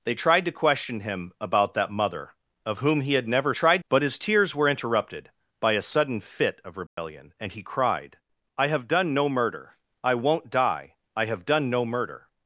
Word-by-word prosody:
They 120 - -2
tried 170 +6 +4
to 175 - -1
question 145 -8 0
him 95 -4 -7
about 100 0 +1
that - - 0
mother, 105 0 -3 0.3
of 105 -2 -4
whom 150 +2 +2
he 140 +1 -1
had 130 -4 +2
never 135 +5 +2
tried; 170 +2 +4
but 135 +2 +4
his 140 -3 -1
tears 205 -7 +2
were 145 -1 +4
interrupted 120 -5 -2 0.3
by 110 -1 +3
a 100 - 0
sudden 145 -7 0
fit 95 - -3
of - - -15
rebellion 80 -2 -11
and - - -8
he - - -12
cried: - - -2 0.4
"I 135 - +4
have 145 -5 -2
done 170 -3 +2
no 145 +1 +2
murder... 125 -4 -3 0.3
I 125 0 +3
won't 150 +7 0
die. 130 0 0 0.2
I 110 0 0
have 110 -6 -6
done 150 -4 +1
no 125 0 +1
murder..." 120 +1 -5
130 Hz, 200 wpm, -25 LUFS, 115-150 Hz, 0.4 s, tried